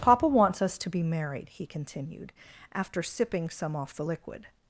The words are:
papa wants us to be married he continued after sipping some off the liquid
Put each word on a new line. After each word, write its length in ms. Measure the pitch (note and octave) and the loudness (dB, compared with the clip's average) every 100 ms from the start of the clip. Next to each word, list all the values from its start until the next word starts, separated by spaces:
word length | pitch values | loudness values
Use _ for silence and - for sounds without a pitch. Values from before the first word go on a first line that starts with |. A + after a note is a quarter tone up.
papa 260 | - A#3+ D#4+ | 8 6 6
wants 340 | C4+ G3 - | 6 6 4
us 160 | F#3+ - | -2 -2
to 100 | F3+ | -4
be 140 | F3 | -2
married 460 | E3 D#3+ D3 C#3 - | 0 -2 -4 -6 -10
he 180 | - | -14
continued 680 | D#3 D#3 C#3+ C#3+ C#3+ - - _ - - - | -10 -8 -8 -8 -10 -10 -16 _ -20 -20 -10
after 300 | G3 F#3 F3+ | -6 -4 -4
sipping 460 | E3 - A#3 F#3 E3 | -6 -2 -2 0 -4
some 260 | - D#3 | -6 -4
off 180 | D3+ C#3 | -4 -6
the 120 | - | -6
liquid 440 | D#3 D#3+ - - - _ | -4 -4 -8 -14 -18 _